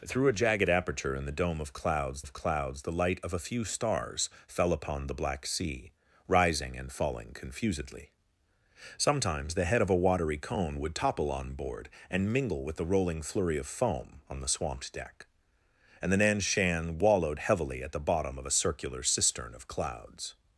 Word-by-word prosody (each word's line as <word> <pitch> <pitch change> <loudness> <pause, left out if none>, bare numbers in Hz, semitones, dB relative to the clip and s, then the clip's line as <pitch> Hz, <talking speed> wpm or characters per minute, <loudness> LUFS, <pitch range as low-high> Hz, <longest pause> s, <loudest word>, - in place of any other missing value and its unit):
Through 130 +2 +2
a 135 - +6
jagged 110 -3 +4
aperture 90 -6 +1
in 70 +1 -6
the 70 - -6
dome 80 +1 -1
of 75 -2 -8
clouds 70 0 -2
of 75 -3 -15
clouds 70 0 -3
the 85 - -5
light 90 +2 +1
of - - -7
a 90 - -1
few 115 +8 -4
stars 95 - -1 0.2
fell - - +1
upon 70 -1 -5
the 70 - -5
black - - -4
sea, 75 -9 -3 0.4
rising 80 -8 +4
and 65 0 -10
falling - - -4
confusedly. 65 - -6 0.9
Sometimes 85 - +2
the 90 - +1
head 120 +8 +3
of - - +3
a 95 - +5
watery 90 -4 +3
cone 75 -1 -3
would 75 +3 -5
topple 75 - 0
on 65 -1 -6
board - - -8 0.2
and 95 +3 +1
mingle 130 - 0
with 80 +3 -6
the 85 - -3
rolling 90 -3 +1
flurry 85 0 -1
of - - -4
foam - - -2
on 65 - -9
the 65 - -8
swamped - - -1
deck; - - -12 0.7
and - - -1
the 95 - +5
Nan 105 0 +5
Shan 85 -3 +2
wallowed 90 -6 +4
heavily 65 -3 0
at 65 - -9
the - - -5
bottom 70 -2 0
of 65 +1 -10
a - - -7
circular 65 -1 +1
cistern - - +4
of - - -17
clouds. - - -7
80 Hz, 185 wpm, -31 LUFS, 70-95 Hz, 0.9 s, a